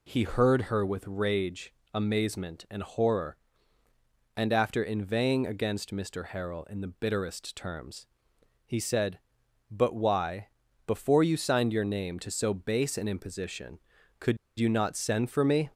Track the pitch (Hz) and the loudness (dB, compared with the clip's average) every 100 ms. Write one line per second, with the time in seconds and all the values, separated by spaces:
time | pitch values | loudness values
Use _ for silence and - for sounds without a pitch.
0 | - 131 101 - 127 131 110 110 98 98 | -2 -2 0 4 6 6 2 0 0 -2
1 | - 98 104 101 92 90 - _ _ 107 | -6 -2 2 2 0 -6 -16 _ _ -2
2 | 104 107 107 98 87 82 - 101 95 - | 0 2 0 -2 -8 -10 -10 -10 -6 2
3 | 117 104 78 - _ _ _ _ _ _ | 2 2 -2 -10 _ _ _ _ _ _
4 | _ _ _ - 110 110 110 120 104 107 | _ _ _ -2 2 4 4 0 0 -2
5 | 98 113 127 131 120 104 110 101 - 98 | 0 0 2 2 0 -2 -2 -2 -4 -6
6 | 95 92 87 98 90 85 - 104 95 - | -6 -8 -8 -6 -6 -8 -8 -8 -8 -4
7 | 107 104 92 - - - 92 82 64 - | -2 0 -2 -8 -14 -10 -8 -8 -10 -16
8 | - _ _ _ _ _ _ 117 - 117 | -20 _ _ _ _ _ _ -4 0 0
9 | 101 92 _ _ _ _ _ 104 120 110 | 0 -4 _ _ _ _ _ 0 2 4
10 | 107 98 85 92 104 _ _ _ - 107 | 2 2 0 -6 -12 _ _ _ -4 -2
11 | - 147 165 160 - 123 120 110 101 101 | 4 4 4 2 2 2 4 2 0 -2
12 | 90 90 - - 110 95 - 110 139 - | -4 -6 -8 -2 -2 -2 -2 0 0 -2
13 | 104 98 98 92 90 - 62 80 _ _ | -2 -4 -6 -8 -8 -8 -12 -16 _ _
14 | _ _ - 117 _ - 113 113 104 - | _ _ -2 -2 _ 0 2 4 2 -2
15 | - 107 123 - 139 147 147 | 0 0 2 2 4 4 2